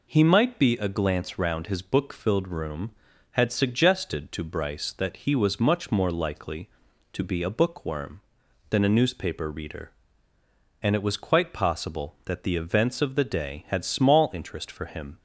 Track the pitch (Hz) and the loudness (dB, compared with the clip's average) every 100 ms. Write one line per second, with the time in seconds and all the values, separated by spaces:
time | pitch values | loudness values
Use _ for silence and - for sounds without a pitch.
0 | _ 156 160 190 247 - 127 117 104 98 | _ 4 8 6 4 2 2 2 -2 2
1 | 98 92 90 - 87 82 85 92 - 135 | 2 2 -2 -2 -2 -2 -4 -6 0 0
2 | 143 - 113 101 92 82 78 76 110 _ | 0 -4 0 0 -2 -6 -4 -6 -10 _
3 | _ _ _ - 123 - 127 120 170 185 | _ _ _ -2 0 0 -2 4 2 2
4 | - 76 76 - 82 82 73 73 - - | -4 -8 -6 -8 -6 -4 -4 -6 -10 -6
5 | 95 - - 139 101 - 120 175 - 101 | -6 -4 -2 0 0 2 0 0 0 0
6 | 92 85 78 73 - 78 98 _ _ _ | 0 0 -4 -4 -10 -10 -12 _ _ _
7 | _ - 87 87 87 110 170 - - 76 | _ -8 -4 -2 -2 0 -2 -2 -8 -6
8 | 71 95 _ _ _ _ _ 107 101 110 | -8 -14 _ _ _ _ _ 2 4 4
9 | 123 - 92 80 78 76 76 78 78 _ | 2 0 -6 -4 -6 -6 -10 -12 -16 _
10 | _ _ _ _ _ _ _ _ 104 104 | _ _ _ _ _ _ _ _ 0 2
11 | 101 - - 165 175 - 92 80 - 80 | 0 -2 2 2 2 -2 -2 0 -6 -6
12 | 73 _ - 90 95 85 82 107 120 - | -8 _ -6 -4 0 -2 2 2 2 0
13 | 139 135 127 87 71 73 - 92 - - | -2 -2 -2 -2 -4 -10 -6 -4 -4 2
14 | 135 156 156 85 - 78 - - 82 82 | 4 6 4 -4 -10 -12 -12 -12 -10 -10
15 | 73 80 | -12 -14